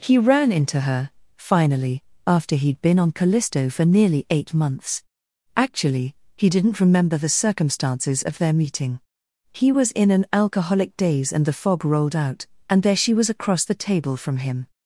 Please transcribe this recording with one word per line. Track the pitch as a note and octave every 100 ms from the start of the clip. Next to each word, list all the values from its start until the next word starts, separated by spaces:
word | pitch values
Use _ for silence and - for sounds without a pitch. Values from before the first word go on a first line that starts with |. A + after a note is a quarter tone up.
He | - B3+
ran | A3+ C#4 C#4
into | F3 C#3 C#3+
her, | C3+ C3 C#3 - - _
finally, | - F#3 D#3 C3+ C3 B2+ _ -
after | - F3 -
he'd | D3 C#3+ C3+
been | E3 F3+
on | E3+
Callisto | - F3+ A3+ - C#3+ C3
for | -
nearly | E3 G3 G#3 D3 -
eight | D#3 -
months. | D#3 D3+ C3+ - - _ _ _ _ _ -
Actually, | C4 - D3+ C3 B2+ - - -
he | G3
didn't | F#3 G#3 G3+
remember | F#3 F3+ F3 D#3
the | D#3
circumstances | - A3 G3 D3 - C3+ B2+ - C3+
of | - D3+
their | E3
meeting. | D#3+ D3 - C3 B2+ _ _ _ _ _
He | - C4
was | C4+ B3
in | - G3+
an | F#3+ F#3+
alcoholic | G3+ G#3 G3+ E3+ G3 F#3 -
daze | F3+ C#3+ C3+
and | D#3 D3+
the | D3
fog | G3 E3+
rolled | D3+ D3+ D3
out, | D#3+ C#3 B2+ - - -
and | F#3+
there | G3+ F#3+
she | -
was | A3 A3+
across | A3 - F3
the | - G3+
table | - F#3 C#3 C3
from | - C3
him. | C3 B2+ B2+ _